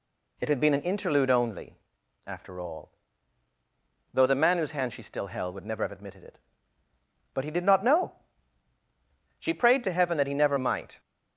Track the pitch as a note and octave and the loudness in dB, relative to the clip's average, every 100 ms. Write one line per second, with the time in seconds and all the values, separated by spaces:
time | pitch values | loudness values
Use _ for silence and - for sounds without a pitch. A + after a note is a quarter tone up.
0 | _ _ _ _ B2+ C3+ D3+ C#3+ E3 G3 | _ _ _ _ -2 2 2 2 0 -2
1 | F#3 C#3+ C3 B2+ A#2+ F#2 D2 - _ _ | 0 2 4 4 2 -4 -12 -18 _ _
2 | _ _ - F#2+ - F#2 F2 D#2 - _ | _ _ -12 -12 -10 -8 -8 -8 -14 _
3 | _ _ _ _ _ _ _ _ _ _ | _ _ _ _ _ _ _ _ _ _
4 | _ B2+ C3 C3+ D#3+ F3+ D3+ D3 B2+ - | _ 0 2 4 2 0 -2 -4 -6 -6
5 | A2+ B2 G2+ G#2 F2+ F#2 F#2+ G#2+ G2 F#2+ | -10 -8 -6 -4 -6 -6 -8 -4 -6 -6
6 | G2+ F#2+ D2+ _ _ _ _ _ _ _ | -12 -14 -18 _ _ _ _ _ _ _
7 | _ _ _ C3+ C#3+ D#3+ F3+ F#3+ G#3+ E4 | _ _ _ -6 -2 0 2 4 4 2
8 | G#3+ - _ _ _ _ _ _ _ _ | 0 -10 _ _ _ _ _ _ _ _
9 | _ _ _ _ - E3 A#3+ C4 G#3 E3+ | _ _ _ _ -4 2 4 4 0 0
10 | E3+ D#3+ C#3 C#3+ D3 C#3 B2+ G2 - - | 2 2 0 2 2 2 0 -2 -6 -20
11 | _ _ _ | _ _ _